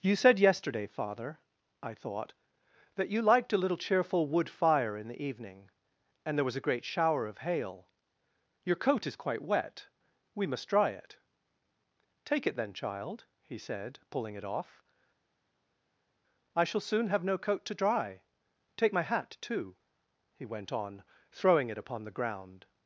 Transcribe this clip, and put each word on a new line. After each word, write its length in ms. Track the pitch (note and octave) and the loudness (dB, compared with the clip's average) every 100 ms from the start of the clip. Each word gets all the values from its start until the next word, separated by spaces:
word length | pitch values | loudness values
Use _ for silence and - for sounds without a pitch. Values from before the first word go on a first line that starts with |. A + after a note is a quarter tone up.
"You 120 | F#3+ | 2
said 240 | G3+ B3+ G3+ | 8 8 10
yesterday, 480 | G3 F#3 - A2+ G#2 | 6 6 -2 -4 -6
father, 520 | - G#2 G#2+ A#2+ D#3 _ _ _ _ | -4 -6 -4 -10 -12 _ _ _ _
I 100 | B2+ | -10
thought, 400 | A2 A#2 G#2 - - _ _ _ _ _ | -8 -6 -6 -8 -14 _ _ _ _ _
that 140 | - F#3+ | -4 -2
you 120 | G#3+ | 2
liked 320 | G#3+ B3 B3 | 6 6 4
a 40 | - | 0
little 200 | F3+ F3 | 0 -2
cheerful 480 | - F#3 F3+ F3+ | 2 2 2 2
wood 240 | D3+ E3 E3 | 2 0 0
fire 480 | - E3 D3+ A#2 G#2 | 2 4 4 2 -4
in 100 | A2 | -8
the 140 | B2+ | -6
evening, 480 | C#3+ A#2 G#2+ F#2+ G2 _ _ _ _ _ | -6 -6 -12 -16 -20 _ _ _ _ _
and 140 | D#3 D3 | -2 0
there 60 | |
was 100 | C3 | 0
a 100 | B2+ | -2
great 180 | D3 B2 | -2 -2
shower 440 | - - E3 D3 G#2+ | -2 0 2 2 -2
of 120 | G2+ | -6
hail. 460 | D3+ E3+ G#2 F#2 _ _ _ _ _ _ _ _ | -4 -2 -4 -10 _ _ _ _ _ _ _ _
Your 100 | - | -4
coat 300 | F3 - C#4+ | 0 2 2
is 100 | - | -2
quite 280 | - D3 A2+ | -6 -6 -6
wet. 420 | D3+ G3 - - - _ _ _ _ | -2 -2 -2 -12 -20 _ _ _ _
We 140 | - F#3 | -6 -4
must 200 | B2 - | -4 0
dry 220 | G3+ E3 | 2 2
it." 280 | F#2+ - - _ _ _ _ _ _ _ _ _ _ | -2 -16 -20 _ _ _ _ _ _ _ _ _ _
"Take 220 | - D4 E3 | -4 -2 -2
it, 80 | |
then, 180 | - G#2+ | -4 -6
child," 520 | F#2+ A2+ G2+ A#2 A3+ _ _ | -6 -6 -6 -8 -10 _ _
he 140 | _ A2+ | _ -14
said, 400 | - G#2 G#2+ C#3 _ | -8 -8 -8 -14 _
pulling 240 | C#3 A2 | -8 -6
it 100 | G#2 | -8
off, 400 | G2 A#2 - - _ _ _ _ _ _ _ _ _ _ _ _ _ _ _ _ _ | -6 -6 -8 -20 _ _ _ _ _ _ _ _ _ _ _ _ _ _ _ _ _
"I 80 | E3 | 0
shall 180 | E3+ G#3 | 2 0
soon 280 | - G#3+ A3+ | 0 0 0
have 140 | G3 | 0
no 140 | F3+ F#3+ | 0 -2
coat 260 | - G3 - | -2 -4 -4
to 80 | |
dry. 460 | G#3 G3 A3+ G#2+ F#2+ _ _ _ _ _ | -2 0 0 -4 -10 _ _ _ _ _
Take 200 | - A3+ | 0 2
my 80 | F3+ | 2
hat, 340 | C#3+ A3 C3 - | 0 -4 -4 -16
too," 340 | - A3+ G2 F#2 _ _ _ _ _ _ | -6 -6 -6 -12 _ _ _ _ _ _
he 80 | A#2+ | -10
went 260 | G#2+ G2+ | -8 -6
on, 320 | B2 G2+ G2 - - _ | -6 -6 -12 -20 -20 _
throwing 380 | - F#3 E3 B2 | 2 6 6 4
it 100 | A2 | -6
upon 280 | - A#2 G#2+ | -8 -8 -8
the 120 | G2 | -4
ground. 480 | A#2+ G2+ F#2+ F#2+ - _ | -4 -4 -12 -20 -20 _